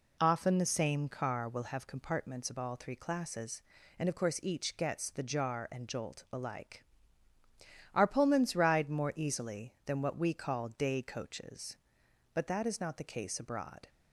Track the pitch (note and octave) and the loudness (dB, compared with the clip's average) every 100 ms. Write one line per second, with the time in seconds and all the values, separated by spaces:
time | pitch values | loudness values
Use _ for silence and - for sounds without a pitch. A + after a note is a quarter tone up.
0 | _ _ E3 E3 F#3 F#3 F3 - D3+ C#3+ | _ _ 6 6 4 4 4 4 2 2
1 | D3 - C3+ B2 A#2 A#2+ A#2+ C3+ - C3+ | -2 -2 0 0 -2 -4 -4 -6 -6 -10
2 | - E3 - B2+ - B2+ B2 B2 - B2 | -4 -4 -4 -8 -6 -6 -6 -6 -8 -8
3 | - E3+ E3 A2+ A2+ - _ - - - | -4 -4 -4 -6 -8 -10 _ -20 -20 -2
4 | F3 F#3 F3 - F#3+ E3+ - - D#3+ - | -2 2 0 0 -4 -4 -4 -2 -2 -2
5 | - - B2+ C#3+ C3 A#2+ - B2+ A#2+ B2+ | -6 -6 -2 0 0 -2 -6 -8 -6 -4
6 | A2 - - C3 B2 G#2 - - _ _ | -6 -10 -10 -6 -6 -8 -12 -20 _ _
7 | - _ _ _ _ _ - - - - | -20 _ _ _ _ _ -20 -20 -4 4
8 | G3+ C4+ C#4+ C#4+ B3 F3+ E3 D#3+ C#3+ D3 | 6 6 6 6 4 6 6 6 4 0
9 | D3 - D3+ C3 A#2 G#2 A#2+ _ - C#3 | 0 0 -2 -2 -4 -6 -10 _ -4 -2
10 | C#3 - E3+ D#3 - B2 A#2 - C#3 C3 | -2 0 0 0 -2 -2 -4 -2 0 0
11 | - A#2 - - - - - - _ _ | -2 -8 -8 -10 -12 -12 -12 -14 _ _
12 | _ _ _ D#3+ E3 F#3 A3+ G#3 E3+ - | _ _ _ -4 0 0 0 -2 -4 -4
13 | D3 B2 F#2+ - B2 A#2 D2+ - - _ | -8 -6 -4 -6 -4 -6 -6 -12 -20 _
14 | _ | _